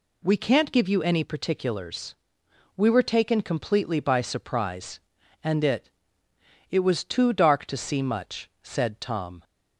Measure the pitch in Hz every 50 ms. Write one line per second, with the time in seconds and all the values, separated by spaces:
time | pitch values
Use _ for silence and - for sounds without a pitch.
0 | _ _ _ _ - 175 208 - - - 247 302 311 - - 254 202 180 202 185
1 | - 175 175 165 151 - - 135 - - 156 - - 127 110 101 90 85 87 -
2 | - - - _ _ _ _ _ _ _ _ _ _ _ _ - 202 226 226 254
3 | 247 - 233 226 226 - 233 220 202 - 170 151 - - 202 208 - - 170 151
4 | 139 147 131 123 120 - - 123 _ - - 120 107 92 90 92 - - - -
5 | _ _ _ _ _ _ _ _ - 160 156 156 151 143 123 104 _ _ _ _
6 | _ _ _ _ _ _ _ _ _ _ _ _ _ _ - 190 180 185 175 -
7 | - _ - - 247 247 214 - 175 156 143 - - - - 127 - - 151 139
8 | 135 131 117 98 87 _ - - - _ _ _ _ - - 143 127 113 107 _
9 | - - 117 104 92 87 90 87 _ _ _ _ _ _ _